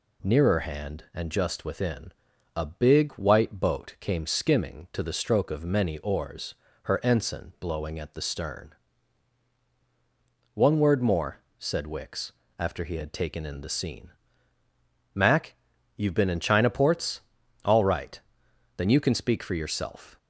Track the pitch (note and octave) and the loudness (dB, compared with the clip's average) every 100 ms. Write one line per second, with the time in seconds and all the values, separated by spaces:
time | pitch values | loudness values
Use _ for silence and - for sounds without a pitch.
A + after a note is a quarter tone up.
0 | _ _ F#2+ B2 C3 E2 - D2 C#2+ D2+ | _ _ 2 4 6 4 0 -8 -8 -10
1 | - E2+ E2 G2 F2 - - - F#2 D#2 | -12 -8 -4 -2 -2 -4 -10 -4 -4 -4
2 | - _ _ _ _ - D2+ - A#2+ D3 | -14 _ _ _ _ -6 -6 2 6 6
3 | D3+ - G2 A2 A2+ F#2+ F2+ D2 - - | 4 0 4 4 4 -2 -2 -2 -8 -10
4 | - F2 D#2+ - - C#3+ C#2+ B1 F2 - | -4 -4 -4 -4 2 0 0 -10 -10 -8
5 | E2 - - A2 - E2+ E2+ G2+ F2+ D#2 | -6 -6 0 0 0 -6 -2 -2 -2 -4
6 | G#2 F#2 D2 - - - _ _ - G2 | -4 -4 -4 -10 -14 -16 _ _ -2 0
7 | B2 A#2+ - - - - F2+ D#2 D#2 D#2 | 4 2 2 -8 -12 -10 -6 -4 -4 -8
8 | D2+ - - - D#2+ A#1+ - _ _ _ | -10 -8 -6 -6 -6 -8 -16 _ _ _
9 | _ _ _ _ _ _ _ _ _ _ | _ _ _ _ _ _ _ _ _ _
10 | _ _ _ _ _ - C3 D#3 D3 C#3 | _ _ _ _ _ 2 2 4 4 4
11 | A#2+ F2+ C#2+ - _ _ - D#2+ D2 D#2 | 2 2 -2 -8 _ _ -6 -6 -6 -10
12 | - - - _ _ - E2+ - E2+ E2 | -10 -12 -14 _ _ -6 -6 -4 -6 -6
13 | D#2 - E2 E2 D#2 C#2+ C#2 - F2 A#1+ | -8 -6 -6 -6 -8 -10 -8 -8 -8 -10
14 | - _ _ _ _ _ _ _ _ _ | -18 _ _ _ _ _ _ _ _ _
15 | _ G2 G2 D#3 - _ _ _ _ - | _ 2 4 4 0 _ _ _ _ -4
16 | G#2 F2 F#2+ E2+ - G#2+ A#2 - C#3+ E3+ | 0 2 2 0 2 4 4 4 2 2
17 | - - _ _ _ _ G2 A2 G2 D#2+ | -4 -10 _ _ _ _ 4 4 4 0
18 | C2 - _ _ _ _ _ - F#2 C#3 | -4 -18 _ _ _ _ _ -4 2 4
19 | C3+ A#2+ - A2+ - F2 D2+ - - - | 2 0 0 -2 -2 -6 -4 -6 -8 -10
20 | - - | -20 -20